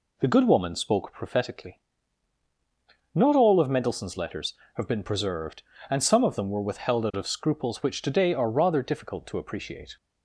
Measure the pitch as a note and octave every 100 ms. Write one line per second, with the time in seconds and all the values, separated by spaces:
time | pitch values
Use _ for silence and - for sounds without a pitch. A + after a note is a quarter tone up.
0 | _ _ C3 A#3 B3+ B2+ F2 E2+ - G#2
1 | - - G2+ B2+ B2 - - - _ _
2 | _ _ _ _ _ _ _ _ _ _
3 | _ D#3 C4+ D4 A3 F#3+ C3+ C3+ A#2+ -
4 | F#2+ F2+ E2+ D#2 - _ _ - G#2+ A2+
5 | F#2+ G2+ G2 E2+ D#2+ - _ - - C#3
6 | - A3+ A#3 - G2 G#2 G2+ - - A#2+
7 | A2 G2 - - D#3 D3 B2 A2 C#3 -
8 | C#3+ C#3+ F3+ D3+ A#2 A#2 F3+ D#3 A#2+ D3
9 | - F2+ - F#2+ - - - - - -
10 | _ _